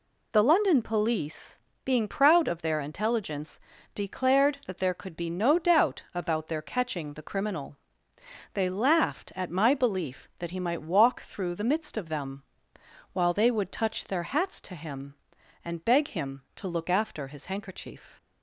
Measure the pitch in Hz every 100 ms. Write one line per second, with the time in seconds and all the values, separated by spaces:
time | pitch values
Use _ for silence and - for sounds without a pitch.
0 | _ _ _ 214 233 359 403 285 - 220
1 | 214 233 151 - - - _ _ - 247
2 | 214 - 277 339 285 170 160 156 147 156
3 | 214 240 - 147 156 - - - - -
4 | 202 - 262 269 277 - - 185 185 180
5 | 190 165 170 175 226 339 339 330 160 -
6 | - 175 170 156 - 156 - 247 247 180
7 | 151 147 - 196 214 175 139 143 _ _
8 | _ _ - - - - 185 185 254 330
9 | 165 - - - 185 180 220 277 240 190
10 | 147 131 - _ 170 185 180 170 156 190
11 | 240 - - - 180 175 226 320 - -
12 | 160 156 139 139 _ _ _ - - -
13 | - 185 175 175 233 220 185 - 220 -
14 | - 185 160 277 392 - - 160 156 135
15 | 139 - _ _ _ _ 165 170 226 262
16 | 294 180 135 135 _ - 185 165 165 185
17 | 214 - 135 139 - 196 196 - - -
18 | - - _ _